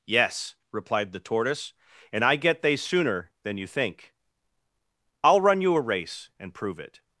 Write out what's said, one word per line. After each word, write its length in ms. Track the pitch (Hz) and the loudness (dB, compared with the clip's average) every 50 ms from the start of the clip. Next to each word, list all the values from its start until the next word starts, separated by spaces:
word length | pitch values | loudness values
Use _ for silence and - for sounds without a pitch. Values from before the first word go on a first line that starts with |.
| _ | _
"Yes," 500 | - 107 117 117 - - - - - - _ _ _ | 0 2 2 2 2 0 -10 -12 -12 -16 _ _ _
replied 400 | - 107 90 - 117 104 104 95 | -10 -10 -4 -2 0 0 0 -2
the 80 | 90 92 | -8 -14
Tortoise, 540 | _ - 117 113 113 131 147 - - - _ _ _ _ - - - _ | _ -2 -2 0 0 0 -2 -4 -8 -16 _ _ _ _ -20 -20 -18 _
"and 120 | - 107 117 | -2 2 2
I 120 | 127 147 | 2 2
get 260 | 147 151 170 156 - | 4 2 0 0 2
they 140 | - 151 147 | 0 0 0
sooner 560 | - - - 180 180 170 127 98 87 85 _ _ _ _ | 0 -2 -2 0 0 2 0 -2 -2 -6 _ _ _ _
than 140 | 104 101 | -6 -6
you 100 | 98 95 | -6 -8
think. 460 | 92 - 143 127 101 82 - - - _ _ _ _ _ _ _ _ _ _ _ _ _ _ _ _ _ _ _ _ _ _ - | -6 -4 -4 -4 -4 -6 -10 -20 -20 _ _ _ _ _ _ _ _ _ _ _ _ _ _ _ _ _ _ _ _ _ _ 4
I'll 180 | 151 185 202 | 4 6 6
run 200 | 190 202 196 190 | 6 4 4 4
you 140 | 185 185 170 | 2 2 2
a 60 | 156 | 2
race 480 | 131 113 101 92 82 - - - - - _ _ | 2 0 -2 -2 -2 -6 -12 -16 -18 -20 _ _
and 140 | 98 92 85 | -14 -14 -10
prove 260 | - 110 101 90 78 | -6 -6 -6 -6 -8
it." 220 | 71 - _ - _ _ _ _ | -12 -16 _ -20 _ _ _ _